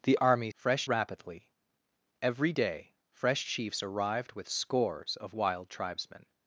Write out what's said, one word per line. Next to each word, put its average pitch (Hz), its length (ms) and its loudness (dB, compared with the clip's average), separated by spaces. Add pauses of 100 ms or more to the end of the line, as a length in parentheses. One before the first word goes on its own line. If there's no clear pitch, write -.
The 135 140 6
army 120 360 4
fresh 131 340 0
rapidly; 104 600 -2 (760)
every 127 300 2
day 107 440 -2 (180)
fresh - 340 0
chiefs - 360 -4
arrived 104 500 -2
with 98 160 -10
scores 101 680 -2
of 98 180 -10
wild 92 360 0
tribesmen. - 560 -8 (200)